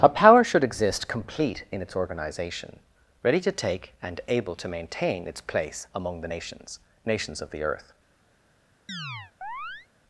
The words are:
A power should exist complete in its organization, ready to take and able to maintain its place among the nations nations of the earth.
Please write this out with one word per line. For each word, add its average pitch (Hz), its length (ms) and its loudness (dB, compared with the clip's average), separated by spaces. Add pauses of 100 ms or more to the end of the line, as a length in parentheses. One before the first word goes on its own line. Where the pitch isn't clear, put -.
A 143 60 8
power 226 340 10
should 170 200 4
exist 107 440 0
complete 120 640 -4
in 95 120 -6
its - 120 -12
organization, 85 840 -6 (420)
ready 139 200 2
to 190 100 0
take 95 500 -4
and 90 260 -8
able 107 280 0
to - 120 -10
maintain 87 600 -4
its - 140 -12
place - 520 -4
among 90 280 -6
the 82 120 -6
nations - 480 -12 (260)
nations 110 380 -4
of 73 80 -12
the 76 140 -6
earth. - 300 -6 (2250)